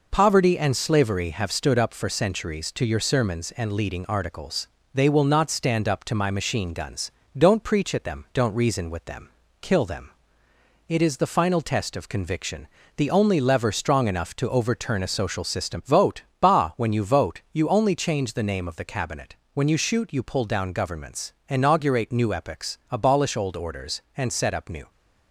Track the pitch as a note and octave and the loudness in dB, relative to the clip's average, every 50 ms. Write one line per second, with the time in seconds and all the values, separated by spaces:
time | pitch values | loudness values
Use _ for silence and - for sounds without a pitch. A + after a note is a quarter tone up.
0 | _ _ - - G3 G#3+ G3 G3 F3+ F3+ F3+ - D3+ C#3+ B2 - - - D#3+ D3+ | _ _ 2 4 6 8 8 6 6 6 4 4 2 0 0 0 0 4 4 4
1 | C#3 A2 G2+ F2+ F2 E2+ D2+ - G#2 F#2+ - - - D3 B2+ A#2+ A2+ - - - | 4 4 2 -2 -2 -4 -4 -4 -4 -4 -4 0 2 2 4 4 2 0 -2 -6
2 | - G2 - - A#2 G2+ F2+ - - F2 D#2 D#2 D#2+ - _ - C#3+ A2+ A2 G#2+ | -6 -4 -2 -2 -2 -4 -4 -4 -6 -8 -8 -6 -8 -8 _ -2 -2 0 0 0
3 | - - - C3+ A#2 F#2+ E2+ E2 E2+ - - - A#2 G#2+ G2+ G#2 G#2+ G2 F#2+ F2 | 0 2 2 2 2 0 -2 -4 -8 -10 -8 -6 -4 -4 -2 -2 -2 -2 -4 -6
4 | F2+ - G#2 G2+ F2 E2+ - - D2+ - - - - _ _ _ _ _ - C3 | -4 -4 -4 -4 -4 -4 -8 -10 -12 -8 -8 -8 -8 _ _ _ _ _ -2 2
5 | C3+ D3 C#3+ D3+ C#3+ C#3 D3 D#3 D#3+ - - - - C#3 A#2 A2 G#2 G#2+ G2 - | 2 4 4 4 4 4 2 2 0 0 -4 -2 0 0 0 0 0 0 -2 -2
6 | - - A#2 G#2 G2+ G2 G2 G2 - - - A#2 F#2+ F2 E2+ F2 D#2 C#2 A1+ - | -2 -4 -2 -2 -2 -2 -2 -4 -4 -2 -4 -2 -4 -4 -6 -8 -10 -10 -8 -10
7 | - - _ _ _ _ _ C3+ D3+ F#3 A3 A3 _ - A3 G3+ F3+ - - A#2+ | -10 -10 _ _ _ _ _ 4 6 6 6 4 _ 0 0 0 0 0 -4 -4
8 | _ - D#2 C#2+ - _ _ C3+ B2 A2+ F#2+ A#2+ A#2+ A#2 F#2 - F2 E2 E2 E2 | _ -6 -10 -10 -12 _ _ 0 0 2 2 2 2 2 2 -2 -4 -6 -6 -8
9 | _ - - - E2+ _ _ _ _ _ _ _ - - G3 E3+ A#2+ E2+ D2+ B1 | _ -10 -14 -14 -16 _ _ _ _ _ _ _ -2 2 2 2 2 0 -4 -10
10 | B1+ - _ _ _ _ _ _ _ _ _ _ _ _ _ _ _ - E3 D#3+ | -12 -18 _ _ _ _ _ _ _ _ _ _ _ _ _ _ _ -4 0 2
11 | E3 D#3+ C3 - E3 - - F3 E3+ F3+ F3+ E3+ - - C#3+ G#2+ - - - - | 2 2 2 0 -2 0 2 2 2 4 2 0 0 0 -2 -2 -2 -4 -8 -10
12 | - - - G2+ F2+ E2 F#2 - - - E2+ D2 - - _ _ - _ _ - | -10 -6 -4 -4 -2 -2 -4 -6 -4 -10 -10 -10 -14 -18 _ _ -20 _ _ -2
13 | D3+ C3+ D3+ G3 G#3+ G#3+ G3 D3+ B2 B2+ C3+ B2+ A2 A2 - - - - C#3+ C#3 | 0 2 4 4 4 4 4 4 4 4 2 4 2 0 -2 0 2 2 2 4
14 | B2 G#2+ F2+ F2 E2+ - - - C3 A2 B2+ B2+ A2 A#2+ A#2 _ - - A2+ F#2+ | 4 2 0 -2 -4 -6 -4 -4 -4 0 0 0 2 0 -2 _ -2 -4 -2 -2
15 | F#2 F2+ - - G2 F2+ - - F2 - - - - - - E2+ - - D3 F#3 | -2 -4 -2 -2 -2 -2 -4 -6 -6 -4 -4 -6 -6 -6 -8 -10 -2 2 4 4
16 | G3+ A#2+ - - _ _ _ _ - F#3 G3 D#3 F#2 D#2 - - A#2 A2+ G#2 G#2+ | 4 2 -2 -6 _ _ _ _ 4 4 4 4 2 0 -2 -2 -2 0 0 0
17 | G2+ F#2 B2+ C#3+ A#2+ E2+ - - _ _ _ D#3 D#3 D3 F3+ G#3+ A3 G#3 E3+ - | 0 2 4 4 4 2 -2 -10 _ _ _ -2 0 2 4 4 4 2 0 0
18 | - - D#3+ C#3+ C3+ A#2+ - B2+ G#2+ G#2 G2 F#2 F2+ F2 E2 - F#2 - - G2+ | -2 -2 -2 -2 -2 -4 -4 -4 -2 -2 -2 -4 -4 -6 -8 -10 -12 -8 -6 -6
19 | F2 D#2+ D#2 D2 C2 _ - _ _ _ _ C#3+ C#3 D3+ D#3+ D3 - - A#3 A3+ | -6 -6 -8 -14 -14 _ -20 _ _ _ _ -2 0 2 2 0 0 0 0 -2
20 | A3+ - - C3 A2 - - C3+ A#2+ G2+ A#2 G2+ F#2+ F#2 F2 A2+ G2 E2 F2 D#2 | -2 -2 -4 -6 -6 -2 -2 -2 -2 0 -2 -2 -2 -4 -2 -4 -4 -4 -4 -10
21 | C#2+ C2 - - - - _ _ _ _ C#3 C3 C3 C#3+ D#3+ D#3+ C#3 D3 C3 A#2+ | -10 -12 -12 -12 -12 -12 _ _ _ _ -2 2 4 4 2 2 2 0 0 0
22 | G#2+ _ A#2+ A#2+ A#2+ G#2+ F#2+ E2 _ - D#2+ _ - - - _ _ _ C#3+ A#2 | -2 _ 0 0 0 0 0 -4 _ -10 -12 _ -10 -12 -12 _ _ _ -6 0
23 | G2+ C3 C#3 C#3+ C#3+ C3 - A#2+ G2+ F#2 F2 F2 E2+ E2 C#2+ C2+ C2 C#2 - - | 2 2 4 4 2 0 -2 -4 -4 -4 -6 -6 -8 -8 -8 -10 -10 -10 -10 -10
24 | _ _ _ - C3 A#2 - - C3 A2 F2+ E2 - - F2 D2 C2 _ _ _ | _ _ _ -6 -6 -4 -2 -2 -2 -2 -2 -4 -8 -8 -12 -12 -12 _ _ _
25 | _ _ _ _ _ _ | _ _ _ _ _ _